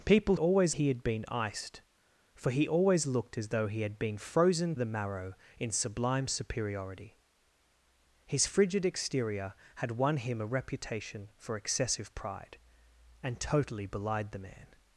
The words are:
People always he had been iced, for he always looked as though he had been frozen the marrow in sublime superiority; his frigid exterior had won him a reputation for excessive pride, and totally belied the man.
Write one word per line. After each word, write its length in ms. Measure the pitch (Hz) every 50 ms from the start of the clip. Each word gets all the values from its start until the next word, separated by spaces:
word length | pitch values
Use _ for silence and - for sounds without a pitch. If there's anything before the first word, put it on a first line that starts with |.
| -
People 320 | - 196 220 208 202 190
always 380 | 175 156 170 190 196 185 165
he 160 | - - 147
had 160 | 143 131 120 -
been 220 | 123 113 110 110
iced, 560 | - - 120 110 104 - - - - - - _ _ _ _ _ _ _ _ _ _ _
for 160 | - - 139
he 160 | 123 139 160
always 380 | - 156 170 190 196 185 170 139
looked 320 | 139 127 123 110 - -
as 120 | 120 107 104
though 180 | - 113 110
he 140 | 101 107 113
had 180 | 107 104 104 -
been 180 | 117 110 104
frozen 580 | 101 - - - 165 170 185 185 160 175 170 160
the 100 | 123 123
marrow 480 | 110 110 107 101 98 98 95 92 95 95 - - - -
in 140 | - 123 117
sublime 560 | 101 - - 117 104 117 120 123 131 135 135
superiority; 920 | 127 - - 113 _ - 120 107 104 101 98 95 95 95 90 101 107 _ _ _ _ _ _ _ _ _ _ _ _ _ _ _ _ _ _ _ _ _ _ _
his 200 | - 143 135 -
frigid 380 | - - 190 202 185 190 202 175
exterior 680 | 185 - - - - - 135 117 110 104 98 98 95 - _ - - -
had 160 | - - 117
won 260 | 113 117 131 143 156
him 240 | 143 110 127 120 110
a 40 | 107
reputation 840 | 104 127 131 - - 143 127 - - 117 107 - - - 107 98 104 _
for 180 | _ - - 113
excessive 580 | 104 - - - - 131 - - - 104 - _
pride, 440 | - - 104 98 92 - - - - - - - _ - - _ - - - - _ -
and 160 | 135 120 -
totally 460 | - - - 147 135 - 120 104 101
belied 480 | 95 - 104 101 107 110 107 107 104 101
the 60 | 98
man. 360 | 95 98 - - - - - - _ _ _